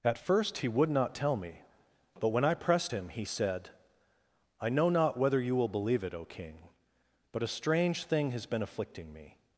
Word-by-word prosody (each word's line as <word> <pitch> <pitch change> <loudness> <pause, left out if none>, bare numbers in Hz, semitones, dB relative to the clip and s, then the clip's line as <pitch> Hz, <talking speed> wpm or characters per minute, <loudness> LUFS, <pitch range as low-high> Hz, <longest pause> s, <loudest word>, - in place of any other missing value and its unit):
At 120 -1 +2
first 200 - +1
he 135 - -1
would 140 +7 +3
not 135 -5 +1
tell 145 +1 0
me, 85 -6 -10 0.6
but 110 - +2
when 120 +3 +1
I 155 +3 +5
pressed 175 0 +1
him 90 -3 -5
he 110 +1 -7
said, 95 -2 -3 0.9
"I 110 - -1
know 150 +8 +4
not 160 -6 +3
whether 135 +1 +3
you 125 +1 -1
will 120 -2 +2
believe 110 +1 0
it, 90 - -6
O 85 -1 -9
king, 80 -3 -14 0.6
but 115 - -4
a - - +1
strange 170 +5 +1
thing 150 -4 +1
has 120 -3 -6
been 115 -3 -2
afflicting 80 -5 -8
me. 75 -1 -19
125 Hz, 200 wpm, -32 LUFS, 105-155 Hz, 0.9 s, I